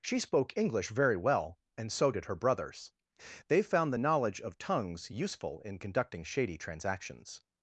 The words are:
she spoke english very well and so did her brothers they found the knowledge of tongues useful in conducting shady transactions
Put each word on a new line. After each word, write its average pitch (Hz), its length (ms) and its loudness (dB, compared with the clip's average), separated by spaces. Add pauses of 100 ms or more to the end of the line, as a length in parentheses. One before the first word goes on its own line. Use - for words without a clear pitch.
she - 180 -2
spoke 143 380 2
english 139 320 2
very 120 260 4
well 90 440 2 (180)
and 113 140 -6
so 139 200 4
did 98 140 -4
her 98 100 -4
brothers 92 560 0 (560)
they 170 140 6
found 165 320 2
the 120 40 0
knowledge 123 460 2
of - 160 -8
tongues 98 540 -2
useful 107 500 -6
in 98 180 -10
conducting 98 440 -2
shady 117 340 -2
transactions 82 840 -8 (220)